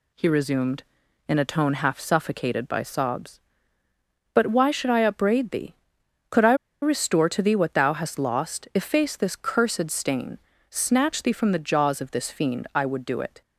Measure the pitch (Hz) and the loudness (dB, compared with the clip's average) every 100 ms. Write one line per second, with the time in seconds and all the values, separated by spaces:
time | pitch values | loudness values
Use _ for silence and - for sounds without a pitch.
0 | _ _ 170 151 139 135 127 135 _ _ | _ _ 2 2 0 -2 -2 -4 _ _
1 | _ _ - 147 143 160 147 139 143 - | _ _ -2 0 0 0 0 2 -2 -2
2 | - 165 - - 127 113 143 - - - | 0 0 0 -4 -4 -4 -4 -6 -4 -4
3 | 131 123 165 - _ _ _ _ _ _ | -2 -4 -10 -20 _ _ _ _ _ _
4 | _ _ _ - 226 233 269 294 254 233 | _ _ _ 0 2 2 2 0 0 2
5 | 220 208 202 247 240 - - _ _ _ | 2 2 0 0 -2 -6 -8 _ _ _
6 | _ _ _ - 220 269 _ _ 294 285 | _ _ _ 4 6 4 _ _ -2 0
7 | - 170 165 - 196 214 160 160 139 151 | 2 2 2 2 2 2 2 2 2 0
8 | 165 - 135 120 160 - - 196 - 302 | -6 -4 -2 -2 -4 -10 -4 -4 0 0
9 | 294 - 190 - - - 233 - 160 - | 0 -2 -6 -4 -2 0 0 -2 -4 -4
10 | - 131 - - _ _ _ - - 247 | -2 -4 -6 -14 _ _ _ -6 2 2
11 | 302 - 247 233 220 175 151 151 147 139 | 2 0 -4 0 0 0 0 2 2 0
12 | 135 123 - - 147 120 117 143 139 135 | -6 -6 -6 -4 -2 -2 -4 -2 -2 -4
13 | 127 123 - - _ | -4 -4 -6 -10 _